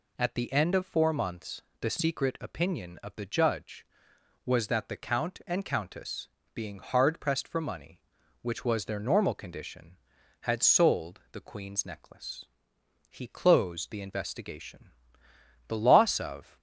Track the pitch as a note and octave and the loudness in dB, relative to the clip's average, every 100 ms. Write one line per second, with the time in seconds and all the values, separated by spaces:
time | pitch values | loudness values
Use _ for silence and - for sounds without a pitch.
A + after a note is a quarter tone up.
0 | _ - B2 - A#2+ C3+ E3 F#3 F3+ D#3+ | _ -4 -2 -2 0 2 2 2 0 2
1 | D#3+ D3+ F#2+ F2 - - _ _ A2 - | 2 2 -2 -4 -12 -16 _ _ -4 0
2 | D#3+ - C3 - G#2+ - F#3 C#3+ F2+ F2+ | -2 0 -2 -2 -12 -2 -2 -2 -6 -10
3 | G#2 - G2+ - D#3 E2+ - - _ _ | -12 -10 -4 2 2 2 -8 -20 _ _
4 | _ _ _ _ - B2 G#2 A#2 - B2 | _ _ _ _ 0 0 2 -4 -4 -12
5 | - A#2+ E3+ - - F3+ G3 B2 F#2 - | -2 -2 -2 -8 -6 -6 -2 -4 -4 -12
6 | - - - _ _ - G#2+ G2+ - B2+ | -10 -12 -14 _ _ -8 -8 -8 0 4
7 | C#3 D#3+ - C3+ - E3 D3+ E2+ C#2+ - | 4 2 -2 -2 -4 -6 -4 -8 -12 -20
8 | _ _ _ _ A#2+ A2+ A#2+ A2+ - G#2 | _ _ _ _ -4 -2 0 -2 -2 -4
9 | G#2+ F#3 F3 A2 F#2+ D#2 - F2 E2 - | 2 2 2 -2 -8 -8 -10 -14 -20 -20
10 | _ _ _ _ - A#2 - - E3 G2 | _ _ _ _ -4 2 4 6 6 4
11 | E2 G2 _ G2+ - G#2 G2 G2 F#2+ D#2+ | -2 -12 _ -14 -10 -8 -4 -4 -4 -10
12 | - - - - - _ _ _ _ _ | -16 -16 -14 -14 -18 _ _ _ _ _
13 | _ - B2 - F3+ D#3 F#2 F2 - G#2 | _ -12 -12 2 6 6 4 -6 -8 -8
14 | G2 G2 - - G2+ D2+ - - F#2+ _ | -6 -4 -6 -8 -10 -12 -12 -16 -20 _
15 | _ _ _ - _ _ - A2 A2+ E3 | _ _ _ -20 _ _ -6 0 8 8
16 | A3+ - D#2 C#2+ - _ | 6 0 -4 -8 -14 _